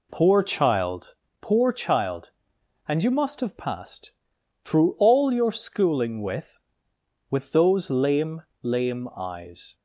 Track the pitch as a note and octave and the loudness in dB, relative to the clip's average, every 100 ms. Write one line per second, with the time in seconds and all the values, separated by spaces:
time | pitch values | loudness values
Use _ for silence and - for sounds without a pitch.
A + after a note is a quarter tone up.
0 | _ - E3+ G3+ F#3+ - C#3 G2+ F2+ F2+ | _ 2 4 4 0 0 2 2 0 -6
1 | - _ _ _ - A3 B3+ A#3+ - C3+ | -12 _ _ _ 0 2 2 -2 -2 0
2 | G2 F2 - _ _ _ _ _ - D#3 | 0 -6 -12 _ _ _ _ _ -4 -2
3 | G#3+ C4+ C4+ - A#3 - - F2+ - - | 0 0 -2 -4 -8 -6 -8 -8 -12 -18
4 | - _ _ _ _ _ - D#3+ E3 - | -20 _ _ _ _ _ -2 2 2 4
5 | G#3 C4 C#4 A#3+ A#3 - - - F#3 C#3+ | 4 6 2 0 -2 -2 -8 0 0 2
6 | A#2 A2 G2+ A2 - _ _ _ _ _ | -2 -4 -4 -6 -8 _ _ _ _ _
7 | _ _ _ C#3 - D#3 F3 F#3+ - B2+ | _ _ _ -6 0 4 4 2 0 0
8 | C#3+ C#3+ D#3 D#3+ _ _ A#2+ B2 B2 B2 | 2 0 -2 -8 _ _ -4 -2 -2 -4
9 | B2 - F#2 F2 F2 E2+ - - | -8 -8 -8 -8 -12 -14 -14 -16